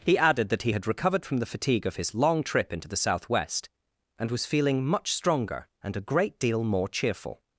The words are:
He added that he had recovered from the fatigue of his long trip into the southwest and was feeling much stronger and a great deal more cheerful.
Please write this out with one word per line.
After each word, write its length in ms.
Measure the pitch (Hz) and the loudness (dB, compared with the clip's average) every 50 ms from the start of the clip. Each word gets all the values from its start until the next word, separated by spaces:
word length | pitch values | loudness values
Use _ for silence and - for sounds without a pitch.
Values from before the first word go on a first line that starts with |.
| - | 4
He 120 | 170 180 | 4 4
added 320 | 127 156 160 147 123 110 98 | 6 6 4 4 4 2 2
that 140 | 113 101 - | 0 0 2
he 100 | 120 | 0
had 140 | 107 104 92 | 0 0 0
recovered 400 | 110 110 - - 185 180 185 - | -2 -2 0 0 0 0 0 -2
from 120 | - 139 123 | -2 -2 -2
the 140 | 117 - | -2 -4
fatigue 340 | - - - 143 123 104 - | -6 -4 0 0 0 2 0
of 100 | 95 - | -2 -4
his 180 | - 85 - - | -4 -6 -4 0
long 280 | 110 135 160 165 160 | 2 2 2 2 0
trip 300 | 143 - - 127 - _ | -2 0 0 0 0 _
into 160 | - 85 - - | -6 -8 -8 -6
the 80 | 101 | -6
southwest 720 | - - 110 92 90 - - 120 107 76 - - - - - _ _ _ _ _ _ _ _ _ _ | -2 0 0 0 -2 -2 0 0 0 0 -2 -6 -8 -8 -10 _ _ _ _ _ _ _ _ _ _
and 120 | 117 113 | -4 -4
was 160 | 120 120 - | -4 -4 -4
feeling 380 | - - 147 143 139 135 131 131 | -2 0 2 2 2 2 0 0
much 280 | 139 185 - _ - | 0 0 0 _ -4
stronger 560 | - - - 175 160 139 117 92 76 62 - _ _ _ | -6 -2 0 0 2 2 0 -2 -6 -10 -10 _ _ _
and 140 | - 101 98 | -8 -6 -6
a 100 | 101 98 | -6 -4
great 320 | - 135 160 202 214 - _ | 0 0 0 0 0 -2 _
deal 260 | - 120 113 113 117 | 0 0 2 2 0
more 240 | 110 104 92 92 98 | 2 2 0 0 -2
cheerful. 540 | - - - 120 95 - - 62 55 _ _ _ _ | -2 -2 -2 -2 -2 -2 -8 -12 -12 _ _ _ _